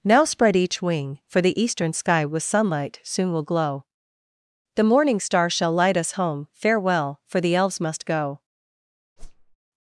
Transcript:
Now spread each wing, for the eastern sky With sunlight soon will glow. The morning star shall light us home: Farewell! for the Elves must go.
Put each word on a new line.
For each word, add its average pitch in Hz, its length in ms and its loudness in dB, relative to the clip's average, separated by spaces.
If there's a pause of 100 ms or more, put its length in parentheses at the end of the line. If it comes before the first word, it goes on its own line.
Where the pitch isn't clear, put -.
Now 233 200 6
spread 226 320 2
each 180 260 0
wing, 147 460 -4
for 185 140 2
the 180 200 0
eastern 190 300 -2
sky 160 340 0
With 156 180 -4
sunlight 175 600 -2
soon 185 300 -4
will 160 100 -2
glow. 147 400 -2 (920)
The 220 100 2
morning 247 340 4
star 175 300 0
shall 170 240 -2
light 180 240 2
us 170 160 -4
home: 151 400 -4
Farewell! 185 760 -2
for 185 140 -2
the 175 120 0
Elves 185 280 0
must 160 240 -6
go. 151 340 -4 (1400)